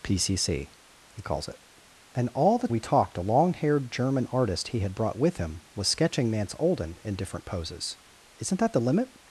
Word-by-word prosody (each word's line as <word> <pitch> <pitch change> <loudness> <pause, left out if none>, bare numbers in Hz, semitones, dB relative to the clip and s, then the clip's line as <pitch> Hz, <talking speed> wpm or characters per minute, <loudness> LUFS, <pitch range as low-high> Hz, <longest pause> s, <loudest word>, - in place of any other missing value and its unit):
P. 100 - 0
C. 95 +2 +2
C., - - 0 0.4
he - - -13
calls - - -4
it. - - -13 0.5
And 120 0 0
all 195 - +5
the 245 0 -1
we 115 - +1
talked 110 - +2
a - - -2
long 145 - +4
haired 145 -7 +1
German 130 0 0
artist 125 -1 0
he 120 - -2
had 100 -1 -3
brought 110 -1 -2
with 165 +6 +2
him 85 -1 -6
was 100 -2 -2
sketching 160 -7 +3
Nance 105 -4 -2
Olden 150 - 0
in 105 -3 -4
different 95 -1 -8
poses. 85 -1 -6 0.4
Isn't 190 - -1
that 230 0 +2
the 130 - +4
limit? 200 - +2
125 Hz, 205 wpm, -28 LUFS, 100-160 Hz, 0.5 s, all